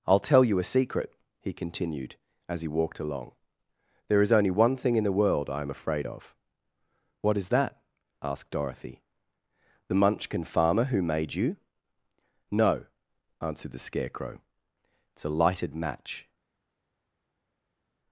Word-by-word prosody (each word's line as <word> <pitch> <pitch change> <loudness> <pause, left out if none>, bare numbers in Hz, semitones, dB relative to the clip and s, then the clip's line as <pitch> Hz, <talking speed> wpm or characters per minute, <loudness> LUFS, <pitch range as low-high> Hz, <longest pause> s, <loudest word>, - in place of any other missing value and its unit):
I'll 95 +1 +7
tell 130 +2 +7
you 110 -6 +2
a 90 - +1
secret," 130 +6 +1 0.3
he - - -6
continued, 85 -6 -5 0.3
as 85 -2 -4
he - - -3
walked 80 +1 -2
along. 70 -5 -6 0.7
"There 105 -1 +5
is 105 - +3
only 105 -4 +6
one 115 +7 +5
thing 125 -2 +1
in 110 - +3
the 100 -2 0
world 100 -9 +2
I 70 +2 -3
am 70 - -5
afraid 75 +2 -3
of." - - -11 0.9
"What 105 0 +2
is 95 -2 -3
that?" - - +1 0.4
asked 70 -1 -5
Dorothy; 70 -3 -6 0.9
"the 95 - +2
Munchkin 100 +2 +2
farmer 85 +9 +3
who 120 -9 0
made 80 -2 -1
you?" - - 0 0.9
"No," - - +3 0.6
answered - - -6
the - - -3
Scarecrow; - - -5 0.7
"it's - - -13
a 75 - -2
lighted 85 +3 +2
match." 80 -4 -7
90 Hz, 140 wpm, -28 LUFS, 75-105 Hz, 0.9 s, I'll